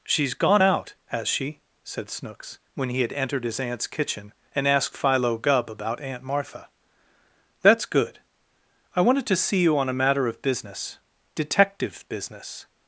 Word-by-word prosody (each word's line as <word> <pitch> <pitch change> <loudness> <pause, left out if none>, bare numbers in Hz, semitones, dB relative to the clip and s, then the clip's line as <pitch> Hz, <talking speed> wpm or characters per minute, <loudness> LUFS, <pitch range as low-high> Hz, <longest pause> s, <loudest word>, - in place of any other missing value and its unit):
"She's 140 -5 +1
gone 200 +6 +5
out, 195 - +3
has - - -4
she?" - - -1 0.2
said - - -8
Snooks, - - -10 0.2
when 135 -5 -3
he 125 +1 -1
had 120 - 0
entered 135 -2 -2
his 115 0 -3
aunt's 120 -3 -3
kitchen 105 -9 -4 0.2
and 140 0 +1
asked 140 -1 +3
Philo 130 -4 +2
Gubb 125 -1 +2
about 110 +4 -5
Aunt 135 -3 -7
Martha. 140 +2 -5 0.9
"That's - - +7
good. - - 0 0.8
I 180 - +3
wanted 255 +5 +3
to 190 - +3
see 185 +1 +2
you 160 -4 +4
on 135 -2 +1
a - - -1
matter 135 0 +2
of 115 - -5
business 130 -3 -4 0.4
detective 195 +6 +1
business." - - -8
135 Hz, 165 wpm, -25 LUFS, 125-160 Hz, 0.9 s, That's